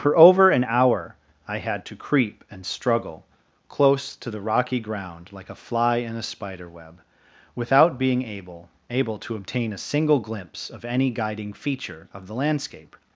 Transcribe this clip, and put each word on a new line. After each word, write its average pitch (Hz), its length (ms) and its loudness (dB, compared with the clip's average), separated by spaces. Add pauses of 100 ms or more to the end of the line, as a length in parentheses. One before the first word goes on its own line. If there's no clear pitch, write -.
For 147 160 2
over 185 320 10
an 143 180 4
hour 117 460 2 (340)
I 104 120 -6
had 104 260 -6
to 107 100 -12
creep 117 540 -2
and 95 160 -14
struggle 95 580 -2 (460)
close 139 460 2
to - 160 -10
the 104 100 -8
rocky 117 380 0
ground 95 520 -10
like 95 160 -14
a 101 80 -12
fly 120 420 -2
in 117 180 -6
a 113 80 -8
spider 92 440 -12
web 82 360 -18 (520)
without 135 440 4
being 127 240 0
able 90 460 -12 (200)
able 117 300 -2
to - 160 -6
obtain 110 360 -4
a 95 120 -10
single 151 340 2
glimpse 107 540 -8
of 104 140 -14
any 127 260 0
guiding 107 420 -4
feature 95 640 -8
of 95 100 -12
the 95 80 -12
landscape. 127 600 -4 (200)